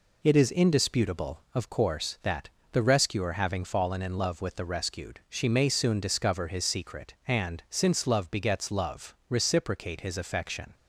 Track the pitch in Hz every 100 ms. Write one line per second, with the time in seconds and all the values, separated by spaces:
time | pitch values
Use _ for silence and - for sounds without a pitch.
0 | _ _ 151 147 123 180 180 143 - 131
1 | 95 90 73 - _ 127 - - 101 76
2 | - - 101 80 - _ _ 131 113 139
3 | - 107 87 85 95 92 90 104 90 92
4 | 92 92 92 87 90 - 87 85 - -
5 | 76 - _ - 123 120 139 - 127 107
6 | 95 - 107 92 85 90 - 101 - 76
7 | - - - 120 90 85 _ - 185 165
8 | - 110 87 104 110 98 - 98 85 -
9 | - _ _ 120 - 170 - 101 - 80
10 | 98 90 85 90 - - - -